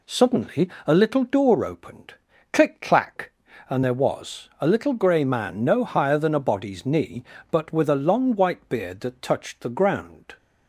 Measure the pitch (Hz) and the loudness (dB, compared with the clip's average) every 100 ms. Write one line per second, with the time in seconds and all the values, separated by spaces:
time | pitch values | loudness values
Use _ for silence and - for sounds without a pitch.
0 | - - 247 220 104 - 180 - - 165 | -10 2 2 2 -2 -2 -2 -2 2 4
1 | 220 269 247 277 269 175 90 90 - - | 4 2 0 2 4 2 0 -8 -18 -20
2 | - - _ _ _ - 311 _ - 147 | -20 -20 _ _ _ 2 2 _ 2 2
3 | - - - _ _ - - 131 127 123 | 2 -14 -18 _ _ -20 -6 -2 0 0
4 | 127 - - - - _ 143 226 294 240 | -2 -2 -12 -16 -18 _ 0 0 0 0
5 | 190 165 135 123 101 98 123 233 220 - | 2 2 0 -2 -4 -2 0 0 0 0
6 | 139 151 156 151 131 101 101 95 131 156 | 0 0 0 0 0 -2 -6 -8 -2 -2
7 | - 123 - - _ 165 156 160 151 143 | -2 -10 -14 -20 _ -4 -2 -2 0 0
8 | 147 220 262 202 185 160 _ 123 90 98 | 2 0 0 2 0 0 _ -6 -6 -8
9 | 123 - - 147 - - 127 120 196 127 | -10 -10 -4 -4 -4 -12 -10 0 0 0
10 | 85 85 - - _ _ | -8 -20 -20 -20 _ _